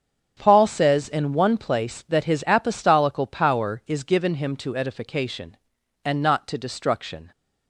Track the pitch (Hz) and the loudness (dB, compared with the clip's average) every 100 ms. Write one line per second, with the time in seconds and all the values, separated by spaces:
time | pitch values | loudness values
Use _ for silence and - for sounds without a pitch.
0 | _ _ _ _ 208 208 214 - 151 147 | _ _ _ _ 6 6 6 2 2 2
1 | 143 156 143 143 196 226 - 123 117 - | 0 -4 -2 0 0 0 -2 -2 -2 -10
2 | - 160 160 156 165 214 - - 180 156 | -2 -2 0 -2 2 0 0 -2 4 4
3 | 143 - 135 - 160 123 107 113 - 151 | 2 -2 -6 0 0 2 -2 -6 -6 -8
4 | 135 185 180 151 143 139 143 123 131 - | 0 0 0 -4 -6 -6 -6 -4 -6 -8
5 | 120 156 127 - 82 _ _ _ _ _ | -8 -6 -6 -8 -14 _ _ _ _ _
6 | 143 143 151 143 - 139 127 - 143 117 | -6 -2 0 0 -2 -8 -8 -4 -2 -2
7 | - 80 82 _ _ _ | -6 -14 -18 _ _ _